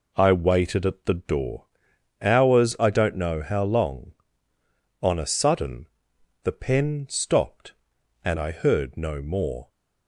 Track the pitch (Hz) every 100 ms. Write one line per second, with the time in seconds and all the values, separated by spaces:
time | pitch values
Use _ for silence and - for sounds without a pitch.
0 | _ - 95 92 85 92 90 98 92 -
1 | - 87 - 73 64 57 _ _ _ _
2 | _ _ 104 120 131 123 117 - 113 113
3 | 107 90 87 80 76 101 101 117 82 64
4 | - _ _ _ _ _ _ _ _ _
5 | 95 85 76 - 143 160 69 60 - _
6 | _ _ _ _ - - - 135 147 147
7 | 139 - - 151 - _ - _ _ _
8 | _ _ 90 82 78 80 143 85 67 -
9 | 80 73 73 95 78 60 - _ _ _